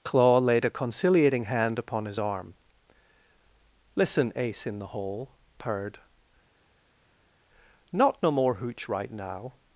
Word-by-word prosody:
Claw 125 -1 +6
laid 120 -1 +3
a - - +3
conciliating 135 - +3
hand 115 -2 0
upon 110 -3 -4
his 105 +1 -6
arm: 100 -4 -4 1.4
"Listen, - - +2
Ace 120 -3 -4
In 105 -3 -6
The 100 - -10
Hole," 100 +6 -8 0.3
purred, 105 -3 -6 1.9
"Not 275 +8 +4
no 165 - +4
more 130 -3 +2
hooch 120 0 -8
right 100 +3 -4
now. 100 +4 -10
120 Hz, 125 wpm, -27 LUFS, 105-130 Hz, 1.9 s, Claw